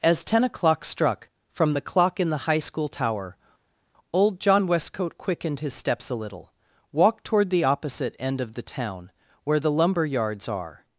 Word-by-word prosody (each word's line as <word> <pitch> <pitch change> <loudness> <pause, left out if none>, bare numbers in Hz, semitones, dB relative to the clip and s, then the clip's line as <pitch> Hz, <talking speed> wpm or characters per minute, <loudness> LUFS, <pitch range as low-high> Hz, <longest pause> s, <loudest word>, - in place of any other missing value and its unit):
As 165 0 +4
ten 225 +2 +3
o'clock 165 - +2
struck - - -1 0.2
from 155 -2 +2
the 145 - -1
clock 180 +3 +2
in 175 -3 +1
the 155 +1 -3
High 155 0 +4
School 155 0 -4
tower, 110 -10 -4 0.8
old 195 0 +3
John 200 -1 +5
Westcote 175 +1 -2
quickened 165 -6 -3
his 145 -4 -5
steps - - -3
a 125 - -3
little 105 -6 -9 0.4
walked 215 +9 +4
toward 205 -4 +3
the 180 -2 +3
opposite 140 -2 -1
end 130 +1 -3
of 115 -3 -5
the 120 - -7
town, 95 -9 -7 0.3
where 150 +1 +2
the 155 0 +1
lumber 165 +2 +3
yards 110 -7 -3
are. 90 -7 -7
150 Hz, 180 wpm, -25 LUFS, 125-175 Hz, 0.8 s, John